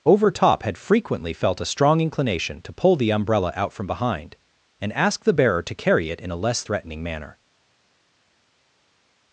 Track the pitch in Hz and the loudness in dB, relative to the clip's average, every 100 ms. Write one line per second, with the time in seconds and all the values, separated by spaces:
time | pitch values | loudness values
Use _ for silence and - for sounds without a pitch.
0 | 151 202 208 - 180 - 110 90 - 226 | 6 6 4 4 2 2 -2 -6 0 0
1 | - 113 82 80 104 92 85 - 143 160 | 2 -6 -4 -2 -2 0 -6 2 2 4
2 | 160 - 123 90 - 73 - - 185 170 | 0 -2 -2 -2 -4 -10 -16 0 2 4
3 | 110 107 101 110 87 90 98 - 92 85 | 2 0 0 0 0 -4 -6 -6 -8 -4
4 | 120 85 76 - _ _ _ _ 107 131 | -4 -4 -10 -20 _ _ _ _ -6 -2
5 | 185 - - 147 127 87 - - 185 160 | -2 0 0 4 4 2 -4 -4 0 2
6 | 80 82 90 87 107 120 - 104 80 78 | 0 -6 -6 -4 -4 -4 -4 -6 -6 -8
7 | 85 78 71 - _ _ _ _ _ _ | -8 -8 -10 -18 _ _ _ _ _ _
8 | _ _ _ _ _ _ _ _ _ _ | _ _ _ _ _ _ _ _ _ _
9 | _ _ _ | _ _ _